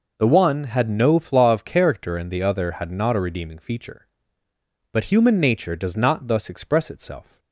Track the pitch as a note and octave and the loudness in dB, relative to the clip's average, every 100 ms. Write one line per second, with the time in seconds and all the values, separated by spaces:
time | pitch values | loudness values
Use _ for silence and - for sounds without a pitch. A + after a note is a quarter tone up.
0 | _ _ A2 E3+ F3 C#3+ C#3+ A#2+ A2+ G#2 | _ _ 4 4 4 0 -4 -2 0 2
1 | B2+ E3 - C3 A#2+ A2+ - F3+ F3+ A#2 | 4 2 2 4 4 2 0 0 2 0
2 | - E2+ F2 F2+ F#2+ F#2+ F2 E2+ E2+ F#2 | -6 -6 -4 -2 -2 0 -4 -6 -8 -4
3 | A2+ A2+ F2+ F2 E2 D#2+ - A#2 - - | -2 -2 -2 -6 -10 -12 -10 -10 -10 -20
4 | _ _ _ _ _ _ _ _ _ A2+ | _ _ _ _ _ _ _ _ _ -4
5 | - G#3 A#3 G#3 C#3+ A2+ - E2 F#2 G2 | 2 4 4 4 2 0 -4 -6 -4 0
6 | B2 D#3 A#2+ A2 - F2+ - D#3+ - - | 0 0 -2 -4 -4 -16 -2 -2 -2 -14
7 | - C2 _ _ _ | -14 -16 _ _ _